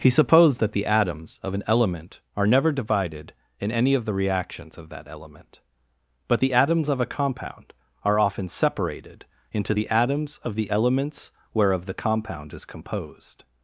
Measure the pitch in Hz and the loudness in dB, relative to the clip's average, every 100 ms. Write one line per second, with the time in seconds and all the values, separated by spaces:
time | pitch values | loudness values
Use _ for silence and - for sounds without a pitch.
0 | 135 139 135 165 165 127 104 101 - 107 | 6 4 6 6 6 4 -2 -2 0 2
1 | 95 78 80 - 90 98 - 117 107 85 | 0 -4 -12 -10 -6 -4 0 2 2 0
2 | 82 - _ - 104 127 156 135 110 104 | -8 -20 _ 0 4 4 2 -2 -2 0
3 | 90 78 76 _ _ _ 104 117 131 135 | 0 -6 -12 _ _ _ -4 0 2 2
4 | 107 98 95 95 90 - 78 82 80 80 | 0 0 0 0 -2 -12 -14 -14 -12 -12
5 | 78 78 78 78 - - _ _ _ _ | -12 -14 -14 -18 -20 -20 _ _ _ _
6 | _ _ _ 117 131 123 143 165 147 131 | _ _ _ 2 2 2 2 2 0 0
7 | 120 - 139 131 - - - - _ _ | -2 0 -2 -2 -10 -12 -20 -20 _ _
8 | 104 104 104 - 92 - 151 - 87 73 | 0 2 2 0 -6 0 0 0 -4 -4
9 | 71 85 - _ _ 107 98 107 107 110 | -12 -20 -20 _ _ -4 0 -2 2 2
10 | 120 143 151 - 120 104 107 104 120 131 | 2 0 -4 -8 -6 -4 0 2 2 2
11 | 143 - - _ _ 110 101 92 90 - | -2 -8 -16 _ _ 2 2 2 -2 -4
12 | - 110 110 78 73 78 - 82 - 104 | -2 -2 -2 -10 -10 -12 -12 -14 -6 -6
13 | 78 - - - _ _ | -6 -14 -20 -20 _ _